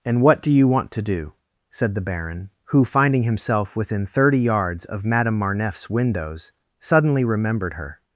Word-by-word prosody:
"And 120 0 0
what 150 +3 +6
do 150 - 0
you 135 -2 +6
want 130 0 +1
to 110 - -5
do?" 85 -7 -5 0.4
said 110 -4 -2
the 105 - -4
Baron, 90 0 -7 0.2
who, 140 -2 +5
finding 135 +1 +2
himself 105 -2 -2
within 105 -2 -4
thirty 135 +7 +3
yards 105 -8 -1
of 105 -1 -9
Madame 115 -1 +1
Marneffe's 100 0 -4
windows, 90 -9 -3 0.3
suddenly 155 -4 +3
remembered 110 -5 -2
her. - - -12
110 Hz, 170 wpm, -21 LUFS, 100-125 Hz, 0.4 s, what